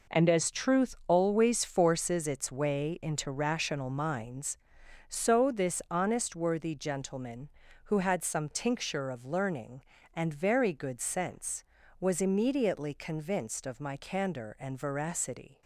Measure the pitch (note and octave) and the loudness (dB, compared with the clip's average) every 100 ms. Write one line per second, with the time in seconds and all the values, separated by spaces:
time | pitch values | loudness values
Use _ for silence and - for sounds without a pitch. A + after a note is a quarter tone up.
0 | - E3 E3+ E3+ - - - C4 B3+ - | 2 4 6 6 2 -2 2 4 2 -2
1 | - F3 F#3+ G#3 A#3 A#3 - - E3+ E3 | 2 4 4 4 4 4 -2 4 4 4
2 | - F3 D3+ C3+ - C3 D3 C#3+ D3+ E3+ | 0 -2 -2 -4 -6 -2 0 0 -2 -4
3 | D3+ D3 D3 C3+ D3 D#3+ - D3 C3 C3+ | -4 -4 -4 -2 -2 0 -2 -4 -4 -2
4 | D#3+ C3 A2+ C3 - - _ - - - | -2 -2 -6 -8 -8 -10 _ -20 -20 -20
5 | - - - A#3 C4+ A3+ F3+ - - E3+ | -12 -2 4 6 6 2 0 0 -2 0
6 | G3 A#3 - E3 E3+ E3 E3 D3 D3+ C#3 | 2 0 -2 -2 0 0 -2 -4 -4 -4
7 | C3+ C3+ B2+ A#2 D3 - - - - G#3 | -6 -8 -8 -10 -14 -18 -20 -20 0 2
8 | F#3 F3+ - E3 D3+ - A#3 B3 - D3 | 2 0 0 -2 -2 -2 0 0 -2 -4
9 | C3+ B2 B2+ F3 G3 D3 A2 B2+ - - | -4 -8 -4 0 0 -2 -8 -16 -20 -20
10 | - E3+ E3 D3 F#3+ B3 A#3 D3+ C#3 B2 | -12 -2 -2 0 2 4 2 0 -6 -4
11 | - F#3 D#3+ - - - _ _ - - | -4 -2 -4 -6 -8 -8 _ _ -20 -2
12 | F#3 E3+ F#3+ G3 A#3+ C#4 G#3+ - D3 C#3 | 0 2 2 4 2 2 2 0 -4 -6
13 | - D#3 D3+ G3 A2 - C3+ A#2+ C#3+ - | -6 -6 -2 -4 -4 -8 -8 -8 -8 -8
14 | - F#3+ G3 C#3+ G#2+ - C3+ C3 D3 C#3 | -4 -2 -2 -4 -10 -10 -8 -4 -4 -2
15 | D#3 F3 - B2 - - | -4 -4 -6 -6 -14 -20